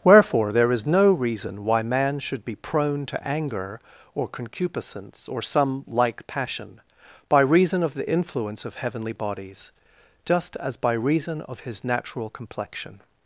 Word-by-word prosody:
Wherefore 185 - +9
there 120 +2 +5
is 120 -4 0
no 195 +5 +7
reason 110 - -2
why 115 +1 +3
man 135 +4 +1
should 135 -4 -5
be 115 - -6
prone 145 +2 -1
to - - -5
anger 115 -9 -4 0.3
or - - -2
concupiscence, 140 +9 -7
or - - -4
some 135 -1 +1
like 120 -1 +1
passion, - - -6 0.5
by 145 -1 +8
reason 170 +5 +5
of 155 -5 0
the - - -5
influence 125 - -2
of - - -9
heavenly 115 -3 -5
bodies, 100 -3 -8 0.5
just 175 0 +1
as 135 -2 -5
by 120 0 +1
reason 155 +6 0
of 130 - -11
his 115 -6 -8
natural 120 -2 -3
complexion. 115 0 -10
125 Hz, 155 wpm, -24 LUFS, 115-150 Hz, 0.5 s, Wherefore